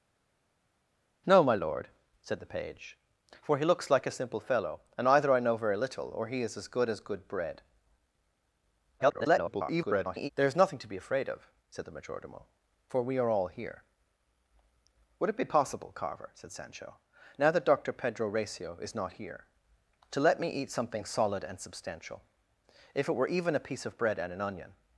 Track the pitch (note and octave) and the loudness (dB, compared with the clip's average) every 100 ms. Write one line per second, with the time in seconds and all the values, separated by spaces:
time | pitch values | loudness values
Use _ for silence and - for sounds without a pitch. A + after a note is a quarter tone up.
0 | _ _ _ _ _ _ _ _ _ _ | _ _ _ _ _ _ _ _ _ _
1 | _ _ - F#3+ C#3 G#2+ D#2 C2 - _ | _ _ 6 8 8 4 0 -4 -8 _
2 | _ _ - G2+ - F2+ E2 - - - | _ _ -6 -6 -4 -8 -8 -12 -18 -20
3 | _ _ _ - - C#3+ D#3+ E3+ - C3 | _ _ _ -14 -2 2 4 2 4 4
4 | C#3+ - B2 A2 - A#2+ E2+ D#2 _ - | 4 -4 -6 -6 0 0 0 -8 _ 0
5 | B2+ C#3+ C#3 B2+ A#2+ A2+ A2 G2+ B2+ - | 6 6 6 4 4 2 0 0 -2 -4
6 | B1+ - A2 C3 A2+ G2+ - B2 A#2+ G#2 | -8 -6 -6 -4 -4 -6 -6 -2 0 -2
7 | - G2 - G2 E2 - _ _ _ _ | -6 -10 -6 -4 -4 -8 _ _ _ _
8 | _ _ _ _ _ _ _ _ _ _ | _ _ _ _ _ _ _ _ _ _
9 | - - D3 E3+ E2+ G2+ F2+ E3 D#3+ G2+ | 2 2 4 4 2 -2 -2 -2 2 0
10 | F#2 - C#3+ - C#3 C3+ F#3 C3 G#2 G2 | 0 -6 -6 2 2 4 2 2 -10 -12
11 | - C3+ B2 - - _ _ - F2+ E2 | -4 -2 -2 -8 -12 _ _ -14 -12 -12
12 | - - - - - _ _ _ _ C3 | -10 -12 -12 -18 -20 _ _ _ _ -2
13 | B2 C3 A#2 G#2+ F2+ - G#2+ - _ _ | 0 0 2 2 0 -4 -12 -12 _ _
14 | _ _ _ _ _ _ _ _ _ _ | _ _ _ _ _ _ _ _ _ _
15 | _ _ F3+ G#3+ C4 D3+ C3 G#2 - - | _ _ -4 -2 2 2 2 -4 -10 -8
16 | D2 - - - E2 - C#2 - - - | -8 -8 -16 -18 -16 -14 -14 -14 -16 -18
17 | _ _ - - D3 E3+ - C#3 - - | _ _ -20 2 4 4 4 2 2 -4
18 | B2 A2 A2 A2 G#2 - E2+ F2 - A2+ | -4 -2 -2 -2 -4 -8 -10 -10 -8 -6
19 | F#2 - G2+ - _ _ _ _ _ _ | -6 -8 -14 -14 _ _ _ _ _ _
20 | _ C#3 D#3 - C3 - C3+ - A#2 A2 | _ 2 2 2 -2 -4 -4 -4 -4 -6
21 | G2+ - G#2+ G2 E2+ F#2 F2 - - E2 | -4 0 0 0 -6 -12 -14 -12 -10 -10
22 | - - _ _ _ _ _ - - - | -12 -16 _ _ _ _ _ -20 -8 -4
23 | C#3 A#2+ B2+ F3+ E3+ C#3+ - B2+ A2 - | -2 0 0 0 0 -2 -4 -8 -8 -2
24 | A#2 F#2 F2+ F2+ G2+ F#2 - - _ | 0 0 -4 -4 -4 -6 -14 -20 _